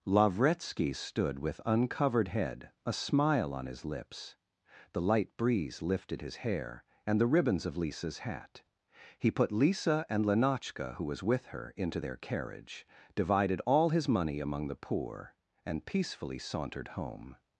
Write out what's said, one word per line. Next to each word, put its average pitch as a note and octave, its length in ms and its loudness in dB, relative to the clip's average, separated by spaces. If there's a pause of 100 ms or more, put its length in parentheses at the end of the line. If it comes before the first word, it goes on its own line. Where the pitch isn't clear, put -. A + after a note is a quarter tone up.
Lavretsky G2 880 2
stood C#2+ 440 -2
with D2+ 260 -4
uncovered A#2 680 2
head, D2+ 440 -4 (140)
a A#2+ 80 -2
smile C#3 600 0
on C2+ 120 -6
his C2 180 -10
lips; - 540 -10 (560)
the F2 80 -2
light G2+ 340 2
breeze G#2+ 460 0
lifted E2+ 400 -2
his C#2 160 -8
hair, C2 480 -4 (200)
and G#2+ 140 2
the A#2 80 6
ribbons B2+ 380 2
of D#2 120 -4
Lisa's E2 420 -4
hat. - 440 -10 (560)
He A#2+ 100 4
put A2+ 220 2
Lisa D#3 580 2
and G#2+ 160 2
Lenotchka G#2 680 0
who F2 100 -4
was D2 160 -4
with A#2 260 0
her A#1+ 280 -12
into F#2 240 -2
their C2+ 180 -4
carriage, A1+ 680 -8 (300)
divided F#2+ 480 4
all D3+ 240 4
his D#3 180 2
money E2 320 2
among D2 300 -2
the C#2 80 -6
poor, A#1 580 -6 (300)
and E2 220 -4
peacefully D#2+ 520 -4
sauntered C#2 500 -6
home. B1 500 -10 (220)